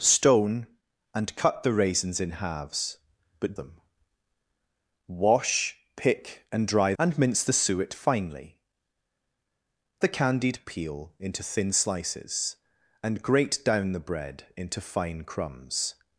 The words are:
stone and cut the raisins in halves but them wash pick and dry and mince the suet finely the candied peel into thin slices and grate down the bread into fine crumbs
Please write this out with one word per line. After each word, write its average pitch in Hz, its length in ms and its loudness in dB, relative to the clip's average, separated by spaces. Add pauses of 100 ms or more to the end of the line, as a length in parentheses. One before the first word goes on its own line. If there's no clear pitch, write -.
stone 113 640 6 (480)
and 107 220 -4
cut - 260 2
the 123 120 4
raisins 92 460 2
in 87 120 -2
halves 80 680 -6 (420)
but 101 160 -4
them 76 280 -14 (1300)
wash 101 720 0 (180)
pick - 560 -2
and 110 160 0
dry 101 320 4
and 160 180 2
mince 123 280 2
the 131 80 0
suet - 420 0
finely 82 640 -4 (1400)
the 190 60 4
candied 127 580 0
peel 76 540 -8
into 95 240 -8
thin 98 300 -2
slices - 800 -4 (480)
and 110 200 -2
grate 135 420 2
down 98 280 2
the 85 140 -4
bread 71 380 -8 (140)
into 90 200 -6
fine 85 460 -4
crumbs 67 680 -6 (240)